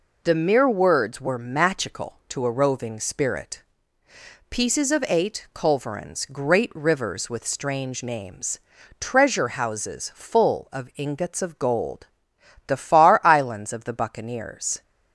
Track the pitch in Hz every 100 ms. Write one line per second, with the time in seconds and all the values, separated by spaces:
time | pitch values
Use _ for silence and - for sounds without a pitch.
0 | _ _ 170 160 170 226 277 196 185 151
1 | 110 - 131 123 120 139 180 190 - -
2 | - _ _ - 123 117 143 131 117 110
3 | - - 135 82 - - _ _ _ _
4 | _ - - - _ - 240 294 269 302
5 | 254 170 196 - - - 165 139 120 104
6 | 76 76 - 135 143 185 240 160 151 147
7 | 110 87 - 117 - - 143 135 131 127
8 | 123 117 95 95 - - _ _ - -
9 | - 254 277 202 123 135 117 110 101 67
10 | - - - 233 185 95 - 175 160 -
11 | 143 143 175 - 185 156 123 117 76 -
12 | - _ _ _ _ - - 135 - 165
13 | 165 214 170 151 131 107 104 113 120 113
14 | 113 - 110 120 - - - - _ _
15 | _